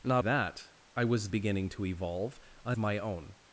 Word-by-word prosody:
Not 125 -1 +5
that, 125 - +2 0.2
I 120 - +3
was 115 -3 +3
beginning 100 -2 +1
to 95 +3 -4
evolve 90 -1 -3 0.2
a 125 +1 +1
my 105 -1 +2
own. 100 -7 -6
105 Hz, 170 wpm, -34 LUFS, 95-115 Hz, 0.2 s, Not